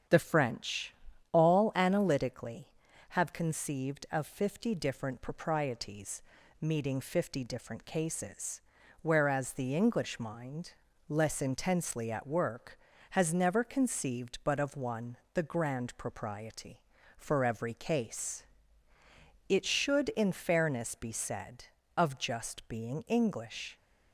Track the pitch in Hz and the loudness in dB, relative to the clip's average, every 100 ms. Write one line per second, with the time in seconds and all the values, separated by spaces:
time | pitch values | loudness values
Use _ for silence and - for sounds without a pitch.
0 | _ 165 - 165 123 - - - - _ | _ 4 6 4 4 0 -6 -8 -8 _
1 | - - _ 165 165 185 220 175 185 202 | -18 -18 _ 6 8 8 4 4 4 4
2 | 196 143 131 - 120 117 - _ _ - | 4 4 2 -6 -12 -12 -16 _ _ -20
3 | - - 165 - 165 151 - 139 131 143 | -2 0 2 0 -2 -2 -4 -2 -4 -6
4 | - 160 143 - 202 - 233 185 143 - | -4 -4 -4 -2 -2 -2 -4 0 -2 -2
5 | 135 - - - - 156 143 117 - 104 | -6 -6 -10 -6 -2 0 0 -4 -10 -12
6 | 98 - - - - _ 156 156 135 135 | -12 -12 -14 -20 -20 _ -2 0 0 -2
7 | - 175 - 143 123 123 - 113 - 160 | 0 -2 -2 -6 -6 -8 -8 -12 -6 -4
8 | 160 - 190 - - - _ _ - - | -4 -4 -8 -10 -12 -12 _ _ -20 -8
9 | 156 156 143 135 127 - 127 147 233 185 | 2 4 4 2 -2 -4 -2 2 2 2
10 | 123 - 113 113 123 151 175 - _ _ | -2 -6 -8 -8 -10 -10 -12 -18 _ _
11 | - 151 151 - 139 131 - 180 - 120 | -4 2 2 2 -2 0 2 0 0 -4
12 | 113 110 131 160 143 117 - - _ - | -4 -4 -2 0 0 -2 -16 -20 _ -20
13 | - - 165 175 180 202 240 277 254 - | -2 2 2 4 4 2 0 0 0 0
14 | 139 120 120 - - 147 143 143 123 113 | -4 -4 -6 -4 -2 0 -2 -4 -4 -4
15 | 120 120 _ - 156 170 151 127 123 - | -8 -12 _ -4 -2 0 0 0 -4 -6
16 | 123 - 110 104 110 - - - _ _ | -10 -6 -8 -6 -12 -14 -16 -20 _ _
17 | - - - 147 123 110 117 113 - 156 | -20 -20 0 2 4 2 -4 -6 -2 -2
18 | 113 - - - - _ _ _ _ _ | -2 -8 -8 -8 -14 _ _ _ _ _
19 | - - - - _ 190 - - - 285 | -20 -20 -20 -20 _ 0 2 0 4 2
20 | 277 - 202 - - 165 160 127 113 - | 2 2 0 0 2 4 4 0 -4 -8
21 | 117 - - 107 95 123 - _ _ - | -8 -6 -6 -6 -8 -16 -20 _ _ 2
22 | 165 131 - 117 - - - 113 117 143 | 2 2 -4 -4 -6 -12 -10 -8 -4 -6
23 | - 233 226 117 113 - - - _ _ | 0 2 2 0 -10 -12 -12 -14 _ _
24 | _ | _